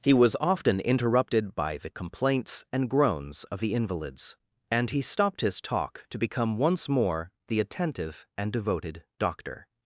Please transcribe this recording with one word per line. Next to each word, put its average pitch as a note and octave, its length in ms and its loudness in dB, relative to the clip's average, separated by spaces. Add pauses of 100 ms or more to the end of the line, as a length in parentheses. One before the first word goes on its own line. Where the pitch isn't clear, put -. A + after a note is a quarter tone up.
He C#3 100 6
was B2 280 8
often D3 380 2
interrupted A#2+ 720 2
by D#2 240 -4
the D#2 140 -10
complaints - 800 -2
and C3 160 0
groans F#2 600 0
of F#2+ 80 -6
the A2 160 -2
invalids, E2 600 -4 (360)
and A#2 180 0
he C#3+ 120 -2
stopped - 400 0
his G2+ 200 0
talk - 480 -4
to - 80 -8
become A2+ 400 0
once D#3+ 320 0
more F#2 400 0 (180)
the A2 120 0
attentive G#2 680 -4 (100)
and G#2 160 -2
devoted F2 520 -2 (160)
doctor. E2 480 -4 (180)